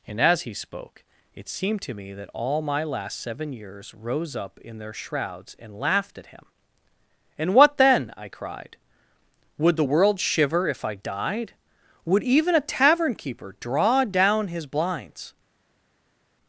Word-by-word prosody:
And 105 +1 -9
as 175 +3 +5
he 120 - -9
spoke, - - -11 0.3
it - - -14
seemed 205 +2 -3
to 130 - -6
me 100 -2 -12
that 100 -1 -12
all 140 +6 -2
my 145 0 -2
last 115 -11 -6
seven 140 +5 -7
years 100 -4 -13
rose 125 +8 -5
up 100 - -8
in 115 -1 -13
their 110 0 -10
shrouds - - -7
and 105 -3 -16
laughed 195 +9 0
at - - -15
him. - - -21 0.9
"And 170 +5 -1
what 290 +4 +8
then?" 260 - +5
I 105 - -11
cried. - - -12 0.8
"Would 170 +2 +3
the 155 - +3
world 180 +8 +3
shiver 165 +4 +2
if 130 - -4
I 105 - -3
died? 185 - -5 0.5
Would 190 +5 +2
even 310 +7 +3
a 315 - +6
tavern 295 0 +3
keeper 110 - -11
draw 215 - +2
down 200 +1 +2
his 170 -3 -7
blinds? 155 +2 -5
155 Hz, 160 wpm, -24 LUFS, -, 0.9 s, what